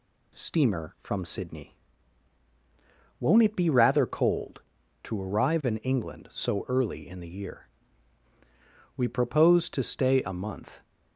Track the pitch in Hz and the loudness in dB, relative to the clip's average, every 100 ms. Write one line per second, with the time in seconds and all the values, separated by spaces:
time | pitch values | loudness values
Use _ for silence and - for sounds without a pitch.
0 | _ _ _ - - 165 131 98 80 _ | _ _ _ -8 -2 2 2 0 -6 _
1 | - 98 90 - 85 80 76 _ _ _ | -6 -4 -4 -6 -6 -10 -14 _ _ _
2 | _ _ _ _ _ _ _ _ _ _ | _ _ _ _ _ _ _ _ _ _
3 | _ _ 123 220 220 196 175 127 117 143 | _ _ 4 4 4 2 2 6 6 4
4 | 127 - 117 82 - - _ _ _ _ | 0 0 0 0 -6 -14 _ _ _ _
5 | - 104 95 104 131 160 131 110 127 131 | -6 -6 -2 0 2 0 0 -2 0 -2
6 | 87 - - - - 104 - 127 110 76 | -2 -10 -14 -4 -2 -2 0 0 0 -4
7 | 76 92 85 92 98 - - _ _ _ | -8 -10 -10 -8 -8 -10 -20 _ _ _
8 | _ _ _ _ _ _ _ _ _ - | _ _ _ _ _ _ _ _ _ -4
9 | 123 - 120 151 165 175 - - 123 - | -2 0 0 4 6 4 2 -4 -4 -2
10 | 131 135 92 90 104 78 - - _ _ | 2 2 0 -6 -6 -8 -14 -20 _ _
11 | _ | _